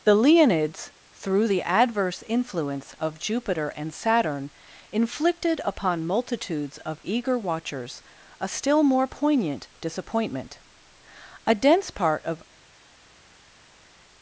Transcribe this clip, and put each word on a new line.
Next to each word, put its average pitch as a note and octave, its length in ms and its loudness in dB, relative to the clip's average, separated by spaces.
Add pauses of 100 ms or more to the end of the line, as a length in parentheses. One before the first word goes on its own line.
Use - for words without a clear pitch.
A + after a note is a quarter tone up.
The G#3 120 6
Leonids, A3 760 4 (220)
through G3 340 0
the G3 140 2
adverse G3+ 640 0
influence D#3 760 -4
of D#3+ 200 -4
Jupiter F#3+ 500 -2
and D3+ 240 -8
Saturn, E3 560 -2 (420)
inflicted D#4 760 0
upon F3 400 -2
multitudes F3 720 -4
of D#3+ 260 -10
eager A#3+ 340 -2
watchers D#3+ 640 -8 (380)
a F#3+ 80 -6
still D4 340 2
more C4 240 2
poignant B3+ 640 -2 (120)
disappointment. D#3+ 800 -6 (880)
A A3 100 4
dense D4 340 4
part D#3 360 0
of E3 180 -6 (1800)